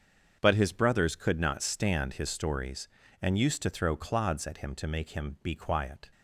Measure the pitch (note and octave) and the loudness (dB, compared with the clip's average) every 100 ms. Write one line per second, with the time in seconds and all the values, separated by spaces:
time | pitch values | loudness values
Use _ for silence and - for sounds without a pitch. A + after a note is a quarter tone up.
0 | _ _ _ _ G#2 G2+ G2 - A#2 A2 | _ _ _ _ 6 6 2 4 2 4
1 | E2 - - E2 D#2+ C#2 - - G#2 E2+ | 2 2 -2 2 0 0 -6 -2 0 0
2 | C2 - D#2 - E2 C#2 C2 C2 - _ | -2 -4 -6 -4 -2 -2 -4 -10 -14 _
3 | - _ F#2 G2 C#3 - - - E2+ D#2 | -20 _ 0 2 2 0 -4 0 -2 -2
4 | - A2+ G#2+ D2 D2 D2+ D2 C#2 D#2+ D#2+ | -2 0 0 -2 -6 -8 -8 -6 -4 -4
5 | D2+ - D2 C#2 F2+ D#2+ - E2 C2+ C#2+ | -4 -6 -6 -6 -6 -6 -2 -2 -2 -12
6 | - _ | -20 _